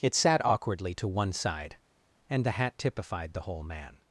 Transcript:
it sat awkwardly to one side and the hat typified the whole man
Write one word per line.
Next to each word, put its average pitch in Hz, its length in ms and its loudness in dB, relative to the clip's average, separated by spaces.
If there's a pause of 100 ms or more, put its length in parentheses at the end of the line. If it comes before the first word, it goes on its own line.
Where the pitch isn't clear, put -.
it 131 140 2
sat 160 280 6
awkwardly 95 520 0
to - 120 -2
one 98 240 2
side 78 440 -4 (540)
and 131 160 0
the 120 60 2
hat 127 260 -2
typified 87 560 -4
the 87 80 -6
whole 82 220 -6
man 76 340 -10 (140)